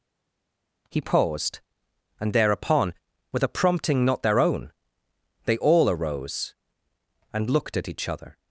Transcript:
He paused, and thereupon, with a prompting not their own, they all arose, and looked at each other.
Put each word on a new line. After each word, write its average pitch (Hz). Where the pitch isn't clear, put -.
He -
paused, 87
and 107
thereupon, 107
with 127
a 131
prompting 165
not 131
their 110
own, 120
they 113
all 151
arose, 76
and 110
looked 147
at 90
each -
other. -